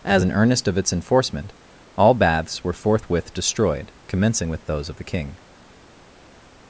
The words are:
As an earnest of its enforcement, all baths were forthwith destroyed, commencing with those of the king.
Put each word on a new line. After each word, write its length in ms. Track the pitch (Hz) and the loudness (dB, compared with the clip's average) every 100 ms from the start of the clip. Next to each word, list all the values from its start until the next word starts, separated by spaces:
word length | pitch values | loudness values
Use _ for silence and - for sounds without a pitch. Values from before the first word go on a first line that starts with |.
As 200 | - 98 | 0 0
an 100 | 92 | 2
earnest 340 | 98 113 123 - | 2 2 2 0
of 120 | 92 | -2
its 160 | 92 | -2
enforcement, 580 | 87 - 127 123 76 98 - - - - - | -4 2 0 0 -8 -10 -18 -20 -20 -14 4
all 160 | 104 | 4
baths 500 | 120 90 80 82 - | 6 4 2 -2 -6
were 80 | 90 | -6
forthwith 600 | - 107 110 - 85 - | -4 0 0 0 -2 -2
destroyed, 580 | - - - 101 71 - - - | -6 -4 0 0 0 -8 -18 -6
commencing 400 | 92 110 113 82 | 0 0 0 -4
with 160 | 78 | -6
those 240 | - 76 73 | -4 -6 -6
of 80 | |
the 100 | - | -12
king. 340 | - 92 71 - - - - - - - - - - - - - | -8 -6 -6 -14 -20 -20 -20 -20 -20 -20 -20 -20 -20 -20 -20 -20